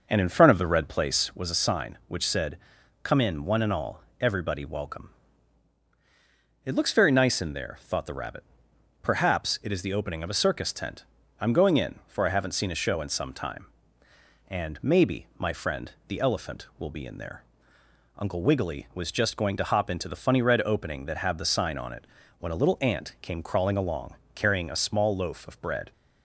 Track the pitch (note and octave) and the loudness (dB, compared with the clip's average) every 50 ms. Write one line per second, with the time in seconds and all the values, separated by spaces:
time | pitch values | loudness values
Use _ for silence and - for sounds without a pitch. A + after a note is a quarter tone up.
0 | _ _ - G#2+ F#2 F2 - - E3+ D#3 A2 F2 F2+ D#2+ E2+ E2 D2+ - - - | _ _ 2 2 2 2 8 10 10 10 10 8 4 4 4 2 2 0 -2 -2
1 | D#2 C#2 C2 - - - - - F2+ E2+ F2 - - - F#2+ D#2+ A#1+ G#1+ - - | -2 0 0 -2 -2 -4 -6 -8 -6 -4 -2 0 0 0 0 -2 -4 -8 -10 -16
2 | _ _ - E2+ - - - G2 D#2+ D2 D#2+ - - - - _ _ _ _ _ | _ _ -6 -4 -2 0 0 0 -2 -2 -6 -12 -20 -20 -20 _ _ _ _ _
3 | _ - D3 C#3 B2 G2+ E2 D2 D2 F2 G#2+ A2+ A2+ G#2 G2 D#2+ C2+ G#1 - - | _ 2 4 4 4 2 0 -2 0 0 2 2 2 0 0 -2 -4 -6 -10 -14
4 | - _ _ _ - B2 G2 F#2 D#2+ D#2+ D2+ C#2+ C#2+ D2 D2+ D2 D2 C#2+ - - | -20 _ _ _ -2 0 0 0 -2 -2 -4 -4 -6 -8 -6 -8 -8 -8 -10 -14
5 | - - _ _ _ _ _ _ _ _ _ _ _ _ _ _ _ _ _ _ | -16 -18 _ _ _ _ _ _ _ _ _ _ _ _ _ _ _ _ _ _
6 | _ _ _ _ _ _ _ _ _ _ _ _ _ C3+ D3+ B3+ D#4 - - A3+ | _ _ _ _ _ _ _ _ _ _ _ _ _ -2 -2 0 0 2 4 6
7 | G3+ D#3+ C3 C3 C3 B2+ - - F#2 D#2 C#2+ C#2 B1+ - - - - - F#2 E2 | 6 8 8 6 6 4 2 0 -4 -4 -6 -8 -8 -10 -12 -16 -6 -4 -4 -4
8 | D#2 - C#2+ C2+ A#1 A1 - - _ _ _ _ _ _ _ _ _ _ _ _ | -2 -6 -8 -8 -8 -10 -10 -14 _ _ _ _ _ _ _ _ _ _ _ _
9 | - - G#2+ - E3+ F3 A#2 - - - - - - A2 G#2 F2+ F#2+ G2 F#2+ G#2 | -2 0 0 2 4 2 2 2 0 -4 -6 -4 -4 -4 -4 -4 -2 -2 -2 -2
10 | G#2 - E2 D#2+ E2 F2+ G#2+ - - G3 - - E2+ - - - - - - - | -2 -4 -6 -6 -6 -4 -2 0 2 0 0 0 -6 -6 -6 -6 -8 -8 -10 -14
11 | - _ _ _ _ _ _ _ G#2 A2+ A#2 D#3 F#3+ G3 E3 B2 D#2+ - - - | -20 _ _ _ _ _ _ _ -2 2 4 4 4 6 4 2 2 0 -6 -12
12 | - _ - - G2 E2+ F#2 G2+ G2 F#2 - - G#2+ F#2+ E2+ - - A2+ F#2 E2 | -20 _ -2 0 0 2 2 0 -2 -2 -4 -4 -4 -2 -4 -2 -2 0 0 -2
13 | D2+ C#2+ - - D2 C2+ C2 - - C2 - - - - _ _ _ _ _ _ | -2 -4 -6 -6 -6 -8 -8 -8 -8 -8 -8 -10 -16 -20 _ _ _ _ _ _
14 | _ _ - _ _ _ _ _ _ _ F#2+ F2+ E2 D#2 D#2 - - B2 E3 F#3 | _ _ -20 _ _ _ _ _ _ _ -6 -6 -4 -6 -6 -4 0 2 6 6
15 | D#3+ G2+ D#2+ G#1+ - _ _ - F#2 E2+ D#2+ - - F2+ D2+ B1+ A#1+ - - _ | 4 4 2 -8 -10 _ _ -4 -4 -4 -4 -2 -4 -4 -4 -4 -8 -12 -14 _
16 | _ - G2 D2+ B2+ C3 A2 F2+ - - - - - - _ - D#2+ D2+ D2+ D#2 | _ -8 -4 -2 0 0 -2 -2 -6 -10 -12 -12 -14 -20 _ -10 -10 -8 -8 -8
17 | C2+ A#1 G1+ G1+ G#1+ G1+ - - _ _ _ _ _ _ _ _ _ _ _ _ | -10 -10 -10 -12 -12 -12 -14 -16 _ _ _ _ _ _ _ _ _ _ _ _
18 | _ _ _ - G2+ G2 F2 F2 F2 B2+ D#3 C3 G2+ F2 D2 C#2+ - - - F2+ | _ _ _ -6 -6 -4 -4 0 2 2 2 2 2 -4 -4 -8 -10 -10 -8 -6
19 | F2 - - - A2+ - - - A2 G2+ F#2+ F2+ F2+ - A#2+ G#2+ G2+ - F2+ E2 | -6 -4 0 0 0 0 0 0 0 0 0 -2 -2 0 2 0 2 0 -4 -6
20 | - E2+ - - - C3 B2+ C3 A#2 A#2+ A#2+ A2+ - G#2 A2 F2+ - D#2+ D2 C#2 | -6 -8 -10 -4 0 2 2 4 4 4 2 2 2 0 0 -2 -2 -6 -8 -8
21 | C#2 D#2 D#2 E2 G2 F#2 F2 E2 F#2 - - - F#2 E2 D2 C2+ A#1+ A#1+ A#1+ A#1 | -6 -6 -6 -4 -2 -4 -4 -2 -2 -2 0 0 0 -2 -4 -6 -6 -8 -10 -12
22 | - - - - - _ _ _ - E2+ E2 E2+ B2+ F3 F#3 - C3+ B2 F#2+ C2+ | -14 -20 -20 -20 -20 _ _ _ -6 -6 -2 0 2 0 2 2 0 0 0 -2
23 | - - - _ - - F2+ E2+ D#2+ - - G2 F#2 G2 G2+ G2 G2 F2 D#2+ C2+ | -6 -12 -16 _ -8 -8 -8 -8 -6 0 0 2 2 2 2 2 0 0 -2 -4
24 | - - - - _ _ _ - - G#2 G2+ F#2 E2+ D2+ C#2+ - - - G#2 G#2 | -6 -10 -16 -20 _ _ _ 0 2 2 2 2 -2 -4 -4 -4 -4 -2 0 2
25 | G#2 G#2+ G2+ F#2 F#2 E2 C2+ - - - - _ - E2 C#2+ G#1 G1+ - _ _ | 2 2 0 0 -4 -4 -6 -10 -14 -20 -16 _ -6 -4 -4 -4 -6 -10 _ _
26 | _ _ _ _ | _ _ _ _